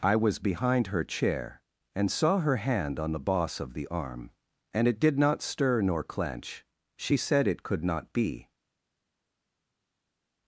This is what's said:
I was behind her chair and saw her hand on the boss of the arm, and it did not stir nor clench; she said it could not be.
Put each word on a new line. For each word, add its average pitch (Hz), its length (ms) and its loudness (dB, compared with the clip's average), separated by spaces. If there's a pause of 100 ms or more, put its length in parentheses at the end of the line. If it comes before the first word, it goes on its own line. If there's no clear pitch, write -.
I 101 120 2
was 110 240 2
behind 113 480 0
her 95 160 0
chair 69 580 -2 (340)
and 151 160 2
saw 180 280 2
her 151 160 2
hand 101 440 -2
on 80 120 -2
the 78 80 -2
boss 85 400 0
of 67 160 -6
the 73 120 -6
arm, 64 440 -6 (420)
and 117 140 4
it 113 120 2
did 151 200 2
not 147 240 2
stir 127 380 0
nor 87 220 2
clench; - 640 -6 (320)
she - 180 0
said 139 320 2
it 90 160 -2
could 85 200 -2
not 82 280 -2
be. 76 380 -2 (2000)